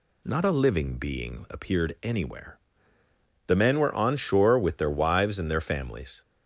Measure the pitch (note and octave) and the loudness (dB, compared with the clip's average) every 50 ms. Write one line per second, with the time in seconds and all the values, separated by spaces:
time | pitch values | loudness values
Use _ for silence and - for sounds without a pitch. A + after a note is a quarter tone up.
0 | _ _ _ _ _ - A#2+ D#3 F3 G3 E3+ C#3 C3+ C3+ G2 D#2+ C#2+ C2+ B1+ B1 | _ _ _ _ _ -4 -2 0 2 2 2 4 4 4 4 2 -2 -2 -4 -6
1 | - C#2+ C2+ B1+ A#1+ A#1+ A#1+ B1 - - - - - - F#2+ F2 E2 D#2+ - _ | -6 -6 -4 -6 -6 -8 -10 -12 -12 -14 -14 -14 -4 0 0 0 0 0 -4 _
2 | - A#2 A#2+ G#2+ D#2 C2 - - - - - _ _ _ _ _ _ _ _ _ | -6 -4 -2 -2 -4 -4 -8 -14 -16 -18 -20 _ _ _ _ _ _ _ _ _
3 | _ _ _ _ _ _ _ _ _ - F2+ F#2+ G#2+ B2 C#3 D3+ D3+ - - - | _ _ _ _ _ _ _ _ _ 2 2 4 4 4 4 2 0 0 0 0
4 | G#2+ A#2+ C#3+ C#3 - - G2 G2 G2 A2+ B2 B2+ G2 E2 - - D#2 D2 D2 C#2+ | 0 0 0 -2 -2 0 2 4 6 6 4 4 2 0 0 0 -2 -2 0 2
5 | D#2 D#2+ E2+ F#2 G2+ G#2+ G2+ F#2 D#2+ D#2 D#2+ D#2+ - - D#2+ C#2+ C2 B1 A1 A#1+ | 2 2 2 2 0 0 -2 -4 -4 -2 -2 -2 -2 -2 -4 -4 -4 -8 -10 -12
6 | C2 - - - _ _ _ _ _ | -14 -14 -18 -20 _ _ _ _ _